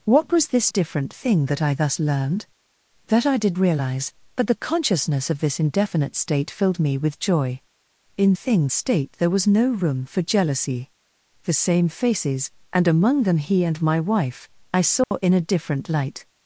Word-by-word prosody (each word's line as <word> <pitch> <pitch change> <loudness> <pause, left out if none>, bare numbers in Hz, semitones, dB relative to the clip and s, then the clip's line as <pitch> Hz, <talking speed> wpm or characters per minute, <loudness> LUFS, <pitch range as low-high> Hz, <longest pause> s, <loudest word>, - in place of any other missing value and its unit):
What 285 +10 +4
was 330 -3 +4
this 250 -5 +2
different 160 -8 -2
thing 200 - 0
that 145 +2 -3
I 145 -2 +1
thus 150 -1 0
learned? 150 +5 -2 0.6
That 230 +3 +2
I 275 -2 +2
did 205 -6 -1
realize, 140 -8 -1 0.2
but 250 - 0
the 240 - 0
consciousness 170 - 0
of 150 -3 -3
this 150 -4 -1
indefinite 160 -1 -1
state 150 -2 0
filled 190 -3 -1
me 145 -5 0
with 155 +1 -3
joy. 135 -9 -1 0.6
In 195 -1 +4
thing 185 - +1
state 155 - 0
there 170 0 +2
was 195 +1 +1
no 220 +5 +4
room 160 - -2
for 170 +7 -3
jealousy. 140 - -1 0.5
The 170 - -1
same 175 +1 +3
faces, 155 - -1 0.2
and 180 -1 +3
among 225 - +3
them 180 -5 +2
he 180 +5 +1
and 165 -1 -2
my 160 0 +1
wife, 160 - -2 0.2
I 185 - +4
saw 210 +3 +2
in 180 -1 +3
a 185 - +3
different 165 -5 -3
light. 145 -4 -4
170 Hz, 180 wpm, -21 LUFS, 145-205 Hz, 0.6 s, What